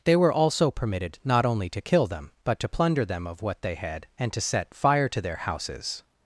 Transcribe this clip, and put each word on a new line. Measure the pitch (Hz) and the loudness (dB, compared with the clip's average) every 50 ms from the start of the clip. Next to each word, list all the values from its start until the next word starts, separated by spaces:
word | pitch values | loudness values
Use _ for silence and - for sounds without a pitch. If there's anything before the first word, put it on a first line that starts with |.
| _ | _
They | 165 170 | 4 4
were | 175 180 160 | 6 6 4
also | - 156 160 156 - - 170 139 | 4 4 2 2 4 2 2 2
permitted | - - 123 110 95 90 90 85 - - _ | 2 -2 -2 -2 -2 -2 -4 -6 -8 -6 _
not | 135 123 120 120 | 2 2 4 4
only | 123 117 107 95 87 | 2 0 0 -2 -4
to | - 107 | -6 -8
kill | - - 180 170 127 | 0 2 4 4 4
them, | 85 85 78 71 - _ _ _ | 2 -2 -10 -10 -14 _ _ _
but | 120 113 _ | -2 -2 _
to | - - | -2 -6
plunder | - - 165 165 165 143 113 | 0 0 0 2 2 0 -2
them | 90 95 87 87 | -2 -4 -6 -6
of | 85 82 - | -8 -10 -6
what | 107 104 90 _ | -6 -6 -6 _
they | - 95 85 | -6 -6 -6
had, | - 98 82 78 78 - _ _ | -6 -6 -8 -8 -8 -12 _ _
and | - 127 113 - | -6 -4 -4 -2
to | 107 | -4
set | - - - 107 87 _ - | -4 -2 -2 -2 -4 _ -8
fire | - - 139 143 143 139 123 | 0 2 2 4 2 0 0
to | - 117 | -2 -4
their | 87 90 80 | -4 -6 -6
houses. | - - 101 82 73 - - 65 - - - - - _ _ _ _ _ | -6 -6 -6 -6 -6 -8 -10 -10 -10 -10 -10 -10 -10 _ _ _ _ _